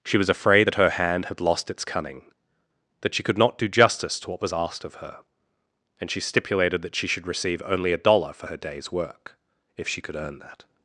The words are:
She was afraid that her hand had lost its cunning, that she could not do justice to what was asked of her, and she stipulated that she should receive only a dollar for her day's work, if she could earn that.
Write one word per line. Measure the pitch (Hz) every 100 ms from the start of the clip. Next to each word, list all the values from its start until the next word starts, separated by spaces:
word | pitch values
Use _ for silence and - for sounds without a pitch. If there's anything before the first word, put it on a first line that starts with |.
She | - 107
was | 95
afraid | - 107 101
that | 104 -
her | 90
hand | - 87 87 90
had | 90
lost | 85 85 -
its | -
cunning, | - 90 76 65 - _ _ _ _ _ _ _
that | -
she | -
could | - 104
not | 117 -
do | 110
justice | 117 117 - - -
to | -
what | 92
was | 95
asked | 85 85 -
of | 82 -
her, | 71 - _ _ _ _ _ _ _ _
and | -
she | 95
stipulated | - - - 95 90 87
that | 85 -
she | 135
should | - 87
receive | 82 95 85 95
only | 92 92
a | 85
dollar | 107 107 73
for | - -
her | 80
day's | 80 73 -
work, | 87 82 - - _ _ _ _ -
if | -
she | -
could | - 78
earn | 76 69
that. | - - - _